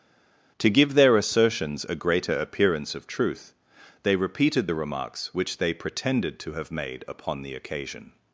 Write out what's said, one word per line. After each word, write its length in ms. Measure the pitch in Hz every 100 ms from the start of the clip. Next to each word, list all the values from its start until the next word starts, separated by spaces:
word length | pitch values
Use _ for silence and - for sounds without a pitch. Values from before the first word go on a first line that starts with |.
| _ _ _ _ _ _
To 120 | 110
give 240 | 107 143
their 220 | 139 135 110
assertions 680 | - 113 113 - 76 71 -
a 60 |
greater 400 | 85 85 87 87
appearance 600 | 73 73 - 98 78 71
of 120 | 71 -
truth, 480 | - 110 67 - _ _ _ - _
they 140 | 101 95
repeated 520 | 92 - 147 143 90
the 80 |
remarks 580 | 80 73 69 62 - -
which 260 | 90 92 -
they 140 | 87
pretended 680 | 82 95 - 131 131 85 71
to 120 | -
have 180 | 78 73
made 320 | 80 69 65 -
upon 360 | - - 71
the 120 | 67
occasion. 580 | 64 - 76 67 57 55 _ _